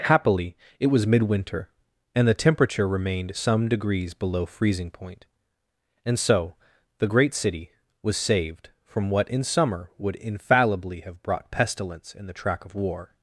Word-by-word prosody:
Happily 95 - +4 0.2
it 140 - +3
was 130 -6 +4
midwinter, 110 -3 +1 0.5
and 120 -1 +5
the 115 - +7
temperature 140 -8 +3
remained 95 0 -3
some 115 0 +1
degrees 100 -6 -1
below 90 0 -3
freezing 90 0 -2
point, 90 0 -16 0.8
and 120 0 0
so 85 -2 +2 0.4
the 110 - +1
great 125 +7 +4
city 90 - -3 0.3
was 105 -2 -1
saved 85 -8 -1
from 100 -3 -4
what 100 +1 +1
in 130 +2 -1
summer 105 - 0
would 100 -2 -4
infallibly 105 -5 +1
have 90 0 -16
brought - - -4
pestilence 90 -5 -3
in 100 -1 -15
the 90 - -12
track - - -4
of - - -19
war. 95 -3 -5
100 Hz, 155 wpm, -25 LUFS, 90-115 Hz, 0.8 s, the